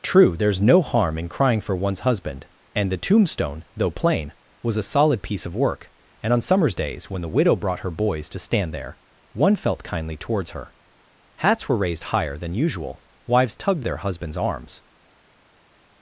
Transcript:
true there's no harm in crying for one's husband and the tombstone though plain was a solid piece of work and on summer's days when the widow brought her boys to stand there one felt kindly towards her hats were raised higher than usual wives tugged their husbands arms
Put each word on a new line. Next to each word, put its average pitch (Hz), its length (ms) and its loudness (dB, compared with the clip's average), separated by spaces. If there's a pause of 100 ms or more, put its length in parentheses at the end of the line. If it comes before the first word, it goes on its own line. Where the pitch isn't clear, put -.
true 151 340 6
there's 98 280 2
no 139 180 6
harm 82 380 0
in 85 100 -6
crying 123 320 0
for 98 140 -2
one's 95 240 -2
husband 87 480 -2 (260)
and 101 180 0
the 92 60 -2
tombstone 92 680 2 (100)
though 98 160 0
plain 80 420 -2 (300)
was 117 120 -2
a 107 60 0
solid 139 400 2
piece - 240 -4
of 85 100 -8
work 113 360 -2 (320)
and 113 100 2
on 120 80 2
summer's 165 320 4
days 73 380 -6
when 92 100 -4
the 85 80 -6
widow 139 260 4
brought 92 260 -4
her 92 100 -2
boys 82 380 -2
to 92 100 -6
stand 90 340 0
there 65 240 -10 (360)
one 165 220 4
felt - 280 -2
kindly 80 340 -6
towards 101 340 -4
her - 220 -12 (600)
hats - 340 0
were 123 80 2
raised 90 280 -2
higher 78 320 -2
than 85 180 -6
usual 92 480 -4 (240)
wives 123 280 2
tugged 175 300 -2
their 82 240 -4
husbands 87 300 -4
arms 87 460 -6 (1200)